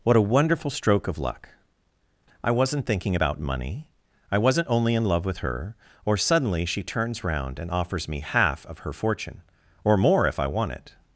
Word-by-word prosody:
What 120 Hz, +1 st, +5 dB
a 115 Hz, -, +8 dB
wonderful 145 Hz, +7 st, +3 dB
stroke 105 Hz, -5 st, +2 dB
of -, -, -4 dB
luck! -, -, -6 dB, 0.9 s
I -, -, +1 dB
wasn't 130 Hz, +3 st, +1 dB
thinking 95 Hz, -4 st, 0 dB
about 75 Hz, -4 st, 0 dB
money, 70 Hz, -, -6 dB, 0.4 s
I 100 Hz, -, +2 dB
wasn't 130 Hz, +10 st, +3 dB
only 115 Hz, -1 st, +3 dB
in 115 Hz, -1 st, +1 dB
love 85 Hz, -3 st, +1 dB
with 95 Hz, -2 st, -3 dB
her, 70 Hz, -, -5 dB, 0.3 s
or 105 Hz, -1 st, +2 dB
suddenly 100 Hz, -, +2 dB
she 95 Hz, +3 st, -2 dB
turns 115 Hz, +2 st, -4 dB
round 70 Hz, -5 st, -3 dB
and 85 Hz, +2 st, -8 dB
offers 90 Hz, -1 st, -3 dB
me 75 Hz, -2 st, -5 dB
half 75 Hz, -, +1 dB
of -, -, -13 dB
her -, -, -7 dB
fortune, 110 Hz, -2 st, -4 dB, 0.4 s
or 105 Hz, 0 st, +5 dB
more 95 Hz, -, +5 dB
if -, -, -3 dB
I -, -, +1 dB
want -, -, -2 dB
it. -, -, -14 dB
100 Hz, 195 wpm, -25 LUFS, 85-120 Hz, 0.9 s, a